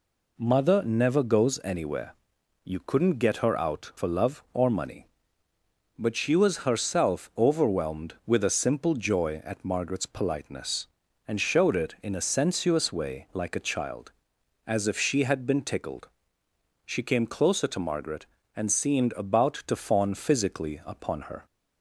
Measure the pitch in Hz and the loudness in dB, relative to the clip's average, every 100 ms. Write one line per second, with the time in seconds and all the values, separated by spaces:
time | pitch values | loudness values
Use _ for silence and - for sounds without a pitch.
0 | _ _ _ - 117 127 139 196 113 113 | _ _ _ -4 4 4 6 2 2 4
1 | 123 139 123 107 123 - - 90 76 69 | 4 4 4 6 4 2 -4 -4 -4 -6
2 | 57 - _ _ _ _ - 92 - 139 | -6 -16 _ _ _ _ -8 -8 0 2
3 | 185 135 117 - 117 - 80 76 - - | 2 2 0 2 0 0 -2 -4 -10 -6
4 | 90 87 120 143 _ - 127 98 67 - | -2 0 0 -2 _ 0 2 2 -4 -12
5 | - _ _ _ _ _ _ _ _ - | -20 _ _ _ _ _ _ _ _ -4
6 | 117 117 - 165 202 - 135 113 - 180 | -4 -2 0 4 4 2 0 0 0 2
7 | 127 90 - - 120 156 131 95 80 78 | 2 0 -6 2 2 4 2 2 -2 -6
8 | 82 - - 117 98 - 123 143 170 139 | -10 -12 0 2 4 2 0 0 0 0
9 | 101 95 80 78 - 98 92 90 85 92 | 0 0 0 -4 -10 -8 -2 -2 -2 -6
10 | - - 98 76 - 67 - - - _ | -8 -4 -4 -4 -8 -12 -6 -8 -8 _
11 | _ _ - 104 - 156 185 92 80 - | _ _ -8 -4 2 4 4 2 -2 -6
12 | 107 95 - - 160 - 175 165 - 85 | -6 -4 -2 0 0 0 0 0 0 -4
13 | 71 67 - 92 87 92 - - 71 60 | -6 -8 -8 -6 -4 -4 -4 -6 -6 -10
14 | - _ _ _ _ _ - 110 104 - | -16 _ _ _ _ _ -4 -2 0 0
15 | - 139 131 139 127 139 135 98 - 64 | 0 0 0 0 0 -2 -2 -6 -6 -12
16 | - _ _ _ _ _ _ _ - - | -16 _ _ _ _ _ _ _ -8 -6
17 | 123 123 113 - 165 202 - - 85 76 | 0 0 0 2 2 2 -2 -4 -4 -6
18 | 73 78 - _ _ - 107 - 143 139 | -6 -10 -12 _ _ -6 -2 0 0 2
19 | 123 - 101 113 139 - - - - 104 | 0 -2 0 4 2 0 -4 -4 2 2
20 | 101 98 - 135 98 - 78 76 - 98 | 2 -2 0 2 0 -4 -8 -8 -12 -10
21 | - 78 - - - _ _ _ | -6 -6 -8 -14 -16 _ _ _